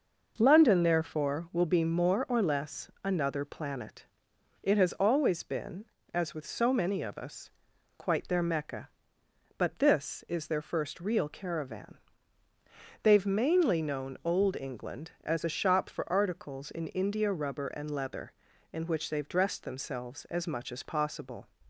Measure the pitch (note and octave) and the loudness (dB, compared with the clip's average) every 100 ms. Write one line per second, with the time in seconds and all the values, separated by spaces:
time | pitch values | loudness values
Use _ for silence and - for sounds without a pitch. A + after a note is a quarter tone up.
0 | _ _ _ - A#3+ D#4 C#4+ F3+ E3+ E3 | _ _ _ 2 8 8 8 6 6 4
1 | D#3+ D#3 C#3+ D3 E3+ E3+ E3+ E3+ E3 E3 | 2 -2 0 -2 -2 -2 2 4 2 2
2 | F3 G3+ C4+ A#3+ F3+ C#3+ D3 - - _ | 2 2 0 0 2 0 -4 -12 -16 _
3 | G3 F#3 C#3 C#3 C#3+ - D3 C3+ A2 - | -2 0 0 -2 -6 -6 -6 -4 -8 -12
4 | - _ _ _ _ _ - G#3 F3+ - | -20 _ _ _ _ _ 0 4 4 4
5 | G3+ C#4 C4+ E3+ - C3 - E3+ - _ | 2 4 2 0 -4 -6 -6 -10 -14 _
6 | _ F3 E3 D#3+ - - A#3+ C4 F3 G3 | _ -4 -4 -6 -10 0 2 2 0 -2
7 | A2 - C3+ - - _ _ _ _ _ | -4 -6 -12 -12 -20 _ _ _ _ _
8 | - D#3+ - F3+ E3+ D#3+ - A2 C3 _ | -2 -2 0 -2 0 -2 -4 -10 -12 _
9 | _ _ _ _ _ _ F3 - D4 D#3 | _ _ _ _ _ _ -2 4 4 4
10 | - - - E3+ - D3+ - E3 D3 - | 0 -14 -6 -6 -2 -4 -2 -2 -2 -6
11 | F3+ A3+ D3+ - F#3+ E3 C3+ G#2 - - | -2 0 -2 -6 -4 -4 -4 -10 -12 -20
12 | _ _ _ _ _ _ _ - - - | _ _ _ _ _ _ _ -20 -20 -2
13 | G#3+ G#3 G3 G3+ C4 F4+ D4+ E3 D#3 C3+ | 4 4 4 0 2 4 4 2 0 -2
14 | C3+ C3 E3 F3+ G3+ - C3+ A#2 F2+ G2 | -6 -6 -2 2 2 0 -6 -6 -8 -8
15 | D#3+ _ - D#3+ E3 - F#3+ F#3 - - | -10 _ -4 -2 -2 -2 2 2 0 -8
16 | - F#3+ G3+ F3 - C3+ C#3+ - D#3+ F#3 | -2 0 0 -4 -10 -10 -8 -8 -4 -2
17 | G3 G#3 G#3 F3 C#3+ C3+ C#3 - D3+ C#3+ | -2 0 -2 -2 -4 -4 -6 -6 -6 -4
18 | C3+ F2 - _ _ _ _ E3 E3 D#3+ | -4 -6 -10 _ _ _ _ -6 -2 -2
19 | - D3+ C#3+ F3+ F#3+ - C#3 C3 - C3 | -2 -4 0 0 0 -2 -10 -10 -6 -6
20 | B2 C3+ - F3 E3+ C3 - C3 - D3+ | -8 -12 -6 -6 -4 -6 -6 -10 -6 -2
21 | D3+ - C3 A2 - _ | -2 -4 -10 -12 -14 _